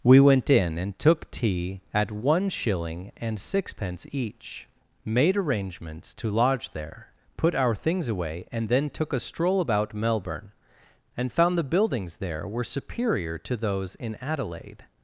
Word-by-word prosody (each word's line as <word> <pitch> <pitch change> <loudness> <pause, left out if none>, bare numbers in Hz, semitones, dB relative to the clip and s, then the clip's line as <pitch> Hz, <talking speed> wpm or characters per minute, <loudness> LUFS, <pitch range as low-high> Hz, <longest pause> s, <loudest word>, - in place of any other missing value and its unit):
We 130 +2 +11
went 135 -1 +7
in 85 - +4
and 95 +2 -4
took 160 +1 +4
tea 95 -4 -2
at 105 +1 +1
one 150 - +2
shilling 90 - -2
and 110 -2 -4
sixpence 100 - -2
each, 125 -7 -6 0.4
made 135 - +3
arrangements 95 - -3
to 110 -3 -3
lodge 120 +3 +2
there, 75 +1 -9 0.3
put 165 +2 +2
our 125 -4 +2
things 165 - -1
away, 90 -5 -3
and 115 -2 -3
then 140 +4 +3
took 155 +2 -4
a 130 - +1
stroll 180 +9 +1
about 105 - +1
Melbourne 105 -2 -2 0.7
and 125 -1 -2
found 175 +1 +4
the 170 - +2
buildings 130 - 0
there 85 -1 -5
were 120 +4 -3
superior 135 - -2
to 125 +8 -4
those 95 -4 -2
in 110 -3 -6
Adelaide. 135 - -6
115 Hz, 155 wpm, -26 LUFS, 95-140 Hz, 0.7 s, We